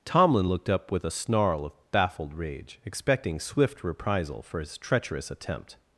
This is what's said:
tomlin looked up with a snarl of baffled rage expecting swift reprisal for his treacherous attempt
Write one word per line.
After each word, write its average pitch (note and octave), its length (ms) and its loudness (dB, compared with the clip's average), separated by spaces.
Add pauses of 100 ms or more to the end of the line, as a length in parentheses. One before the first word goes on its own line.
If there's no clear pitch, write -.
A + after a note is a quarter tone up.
tomlin C#3 440 6
looked F2+ 220 0
up F#2+ 220 0
with F#2 120 0
a E2 80 -4
snarl G2 540 0
of D2 80 -10 (180)
baffled F2+ 420 0
rage D#2 520 -8
expecting G2 540 0
swift - 440 0
reprisal E2 580 -2
for - 180 -8
his D2+ 180 -10
treacherous - 540 -2
attempt - 460 -8 (200)